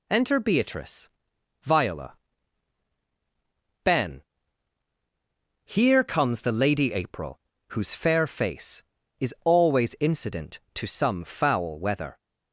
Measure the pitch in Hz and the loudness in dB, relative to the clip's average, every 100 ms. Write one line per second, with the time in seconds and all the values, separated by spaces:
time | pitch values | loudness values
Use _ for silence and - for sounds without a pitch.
0 | _ 220 254 277 220 156 - 82 69 - | _ 0 2 2 2 2 0 -6 -10 -12
1 | - _ _ _ _ _ 131 156 117 78 | -14 _ _ _ _ _ 0 2 2 -4
2 | 65 - _ _ _ _ _ _ _ _ | -12 -16 _ _ _ _ _ _ _ _
3 | _ _ _ _ _ _ _ _ - 165 | _ _ _ _ _ _ _ _ 2 2
4 | 92 67 _ _ _ _ _ _ _ _ | 0 -8 _ _ _ _ _ _ _ _
5 | _ _ _ _ _ _ _ - 254 262 | _ _ _ _ _ _ _ 2 4 4
6 | 254 160 131 117 123 110 139 147 135 95 | 2 0 0 0 -2 2 2 2 0 -2
7 | 90 - 73 - _ _ _ 113 101 - | -6 -8 -10 -10 _ _ _ -6 -6 -2
8 | 165 165 156 - 107 67 - - _ _ | 0 2 0 -2 -4 -4 -8 -10 _ _
9 | _ _ 127 - 165 175 170 135 120 - | _ _ -6 -2 2 4 4 4 0 0
10 | 156 160 - 85 76 - _ - 104 - | 0 0 -4 -6 -10 -14 _ -8 -6 -2
11 | 135 90 85 - 147 110 85 78 95 101 | -2 -2 -8 -2 0 0 -2 -4 -4 -4
12 | 73 - _ _ _ | -6 -12 _ _ _